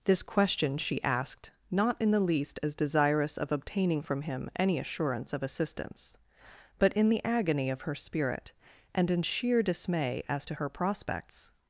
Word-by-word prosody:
This 190 -2 +6
question 170 -8 +2
she 150 -2 -2
asked, 130 +2 -1 0.2
not 210 +6 +1
in 215 -1 +4
the 210 - +5
least 165 -7 0
as 150 -1 -1
desirous 150 0 +2
of - - -4
obtaining 160 +2 0
from 140 -2 -3
him 135 -5 -5
any 185 -2 +2
assurance 130 -7 -3
of 145 -2 -4
assistance, 150 +4 -4 0.6
but 195 -1 +6
in 215 +1 +5
the 225 0 +3
agony 165 - +1
of 130 0 -4
her 150 -2 -4
spirit, 140 -4 -3 0.4
and 180 -1 +2
in 175 -1 +2
sheer 240 +6 +2
dismay 175 - -1
as 145 -1 -2
to 160 - -5
her 145 -2 -4
prospects. 185 +8 -4
160 Hz, 170 wpm, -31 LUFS, 145-195 Hz, 0.6 s, This